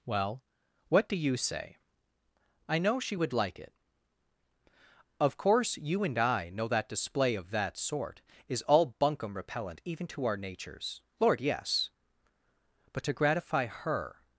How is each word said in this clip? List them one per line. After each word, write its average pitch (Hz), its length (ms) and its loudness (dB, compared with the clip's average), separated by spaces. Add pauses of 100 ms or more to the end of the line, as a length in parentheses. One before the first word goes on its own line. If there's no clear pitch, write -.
'Well, 104 360 -2 (480)
what 196 180 6
do - 80 -2
you 143 220 2
say?' - 400 -6 (880)
'I 160 120 0
know 214 200 2
she 220 160 -4
would 160 200 -2
like 104 260 0
it.' - 140 -16 (1500)
'Of 143 180 2
course 220 400 4
you 170 260 -2
and 131 140 -2
I 113 320 2
know 107 180 -4
that 113 200 0
display 123 480 0
of 90 140 -8
that 101 260 -2
sort - 460 -6 (260)
is 123 140 -4
all 147 360 6
bunkum 123 380 0
repellent 92 480 -8
even 170 240 -6
to 135 180 -4
our 104 120 2
natures.' - 640 -10 (180)
'Lord, 220 220 4
yes!' - 480 -2 (1040)
'But - 100 -6
to 139 100 -2
gratify 151 520 0
her.' 110 560 -6 (160)